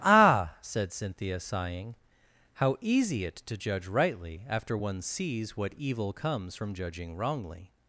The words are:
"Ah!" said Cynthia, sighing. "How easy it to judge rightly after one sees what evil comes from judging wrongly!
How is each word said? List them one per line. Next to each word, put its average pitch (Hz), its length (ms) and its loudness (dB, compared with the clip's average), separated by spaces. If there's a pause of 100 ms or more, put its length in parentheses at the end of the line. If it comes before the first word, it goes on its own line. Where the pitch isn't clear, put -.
"Ah!" 180 580 8
said 101 300 -2
Cynthia, 95 480 -4
sighing. 90 560 -6 (580)
"How 135 280 2
easy 220 440 2
it 85 100 -6 (100)
to 113 120 -8
judge 95 320 -2
rightly 95 600 0
after 110 300 -2
one 98 260 -2
sees 117 560 -4
what 98 160 -2
evil 113 400 -4
comes 110 420 -4
from 104 220 -6
judging 85 400 -8
wrongly! 92 560 -6 (180)